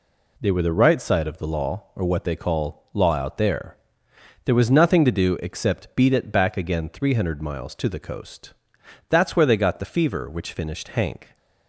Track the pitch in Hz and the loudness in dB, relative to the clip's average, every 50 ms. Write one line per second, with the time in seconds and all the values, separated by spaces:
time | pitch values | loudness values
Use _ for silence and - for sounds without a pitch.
0 | _ _ _ _ _ _ _ _ - 101 92 90 82 85 82 90 117 151 170 131 | _ _ _ _ _ _ _ _ -2 0 0 2 2 0 4 4 4 4 4 2
1 | - - 95 85 76 78 78 - 80 78 80 76 69 69 85 101 _ _ _ - | 0 0 0 0 0 -4 -6 -6 -6 -6 -4 -4 -4 -4 -4 -6 _ _ _ -4
2 | 95 87 90 87 - 87 82 - - 90 82 78 76 73 - _ _ _ - 101 | -2 -2 -2 0 -2 -4 -6 -2 -2 -2 -2 0 -2 -4 -8 _ _ _ -2 2
3 | 95 85 80 69 67 69 - - 107 104 80 - - - - _ _ _ _ _ | 2 2 2 0 -4 -6 -4 -2 -2 0 0 -2 -6 -14 -18 _ _ _ _ _
4 | _ _ _ - - - _ _ _ - 123 120 120 110 131 151 170 170 190 170 | _ _ _ -20 -20 -20 _ _ _ 0 2 2 4 4 6 4 4 4 4 4
5 | 151 131 98 95 92 90 90 - - 90 - - - 107 90 - - - _ - | 4 4 4 2 2 2 0 -2 -6 -10 -10 -2 -2 -2 -2 -2 -8 -8 _ 2
6 | 127 131 131 127 - 101 - 104 92 92 - 98 87 85 87 82 80 78 - - | 2 4 2 0 -2 0 0 0 0 2 0 -4 -4 -2 -2 -2 -4 -6 -6 -4
7 | 139 139 131 117 95 85 78 71 78 76 71 65 62 - - - - 113 92 80 | -2 0 0 0 0 -2 -4 -4 -6 -8 -8 -8 -10 -12 -10 -6 -4 -4 -4 -6
8 | - - 67 50 - - - - - - - _ _ _ _ _ _ - - - | -10 -10 -10 -10 -12 -16 -20 -20 -20 -20 -20 _ _ _ _ _ _ -20 -20 -20
9 | _ _ - 165 185 - - 175 156 135 113 98 101 92 - - 98 - - 165 | _ _ 0 0 0 2 2 2 4 4 4 4 2 0 0 -2 -10 -6 -2 -2
10 | 165 135 104 73 60 69 78 85 - - - - 82 78 78 - - - - 120 | -2 -2 -2 -6 -8 -6 -8 -10 -10 -8 -8 -8 -6 -6 -8 -10 -12 -6 -4 -2
11 | 104 73 - - - _ _ _ _ _ _ _ _ | -2 -2 -4 -10 -20 _ _ _ _ _ _ _ _